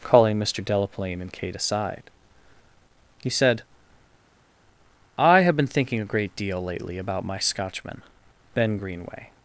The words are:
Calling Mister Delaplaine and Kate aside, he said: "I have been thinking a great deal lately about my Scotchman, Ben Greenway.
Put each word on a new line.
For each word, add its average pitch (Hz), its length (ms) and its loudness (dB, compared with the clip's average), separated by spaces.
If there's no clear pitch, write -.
Calling 110 360 6
Mister 104 220 -4
Delaplaine 98 600 -2
and 90 100 -10
Kate 92 240 -8
aside, 104 540 -4
he 131 100 -4
said: 120 320 2
"I 175 220 8
have 175 160 4
been 143 100 2
thinking 127 320 0
a 107 60 -2
great 104 320 -2
deal 95 260 -2
lately 90 340 -6
about 95 280 -4
my 95 140 -6
Scotchman, - 600 -6
Ben 110 220 2
Greenway. 92 540 -10